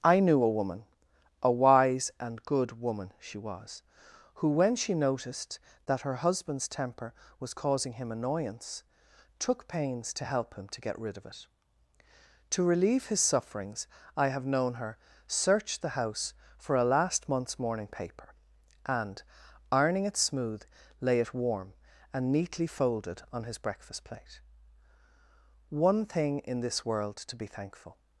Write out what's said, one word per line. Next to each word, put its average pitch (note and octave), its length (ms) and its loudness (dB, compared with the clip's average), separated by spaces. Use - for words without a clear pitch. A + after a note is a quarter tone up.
I F3 160 8
knew E3 220 6
a A#2 80 4
woman, G#2 360 -2
a B2+ 80 4
wise C3 680 6
and A#2 240 -8
good B2+ 360 0
woman G#2+ 400 -4
she - 180 -14
was, G2+ 460 -10
who D#3 140 2
when F3 260 4
she G#3 200 -2
noticed C3+ 640 -2
that C3+ 160 0
her C3+ 140 -4
husband's D#3 520 -2
temper B2 460 -8
was B2+ 140 -8
causing C#3 400 -2
him A#2+ 180 -8
annoyance, A#2 720 -4
took - 300 -2
pains C3+ 480 -4
to - 100 -8
help B2 300 -2
him G2 140 -10
to - 120 -14
get - 160 -4
rid G#2+ 200 -6
of G2 100 -14
it. - 180 -16
To - 140 0
relieve F3+ 440 4
his G#3 120 0
sufferings - 680 0
I C#3+ 120 4
have C3+ 240 -2
known B2+ 220 2
her A2+ 220 -8
search - 540 0
the D#3+ 80 -4
house A#2 440 -2
for - 180 -2
a B2 80 4
last C#3+ 460 2
month's C3 300 -2
morning A2+ 280 -4
paper - 460 -12
and, A2 340 -2
ironing E3 340 4
it G3+ 120 -4
smooth, A2+ 460 -2
lay B2+ 200 4
it A#2 160 -2
warm A2 380 -2
and C3 200 0
neatly E3 340 0
folded A2+ 560 -2
on A#2+ 120 -4
his A2+ 160 -10
breakfast - 440 -8
plate. - 380 -16
"One F#3+ 380 2
thing D3 320 0
in B2 220 -4
this A#2+ 220 -4
world G#2 340 -2
to - 180 -14
be A#2 100 -8
thankful - 540 -14